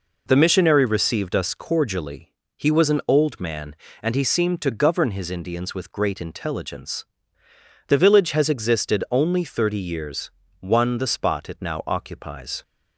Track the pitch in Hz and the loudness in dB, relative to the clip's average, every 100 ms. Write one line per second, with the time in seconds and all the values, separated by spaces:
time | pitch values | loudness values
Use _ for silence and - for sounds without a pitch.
0 | _ _ - 135 165 190 170 147 127 107 | _ _ 2 4 6 4 6 4 4 2
1 | - 113 92 101 90 - - 165 127 92 | 0 -2 0 0 -2 -8 -2 0 0 -2
2 | 73 71 - _ _ _ 151 156 147 151 | -6 -10 -16 _ _ _ 0 2 2 2
3 | - 139 151 - 87 78 76 76 - - | 2 2 2 -2 -6 -6 -10 -14 -20 -6
4 | 110 123 135 - 175 175 139 107 147 170 | -4 -2 -2 0 0 0 -4 0 0 2
5 | 139 98 85 90 85 87 90 95 - - | -2 -2 -6 -6 -6 -6 -6 -8 -8 -2
6 | 104 95 82 - 151 117 78 69 69 - | -2 -2 -8 -6 -6 -6 -8 -12 -10 -12
7 | - _ _ _ _ _ _ _ _ 139 | -12 _ _ _ _ _ _ _ _ 4
8 | 190 208 175 156 147 131 110 113 - 104 | 6 6 4 -2 0 0 0 0 2 -2
9 | - 127 165 180 165 - 107 104 90 82 | 0 0 2 0 -2 -2 -2 -2 -4 -6
10 | 76 71 - _ _ _ 92 113 120 123 | -6 -10 -12 _ _ _ 0 2 2 -2
11 | 127 - 92 76 - - 87 78 - 92 | -4 -2 -2 -2 -8 -10 -6 -6 -4 -6
12 | - 87 80 69 64 - _ _ _ | -6 -12 -10 -12 -12 -12 _ _ _